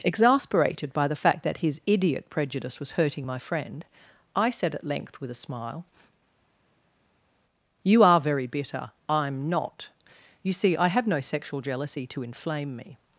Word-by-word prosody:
Exasperated 230 - +3
by 145 -1 +2
the 150 - -2
fact 160 +2 +2
that - - -2
his 155 -3 -1
idiot 190 -8 +2
prejudice 135 -4 -4
was 145 - -7
hurting 145 -4 0
my 130 0 -5
friend, - - -6 0.5
I 210 +5 +4
said 180 -9 -2
at - - -9
length 145 -1 -6
with 135 -3 -8
a - - -8
smile: 140 +2 -8 2.0
"You 215 +3 +8
are 175 -2 +9
very 140 -3 0
bitter: 140 +1 -6 0.2
I'm 145 -1 0
not; 170 -2 -3 0.5
you 190 0 0
see, 180 -3 +3
I 180 +1 +5
have 230 +5 +1
no 165 -8 +2
sexual 145 +1 -4
jealousy 140 0 -5
to 135 - -8
inflame 140 +3 -6
me." 120 0 -16
150 Hz, 160 wpm, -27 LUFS, 135-175 Hz, 2.0 s, are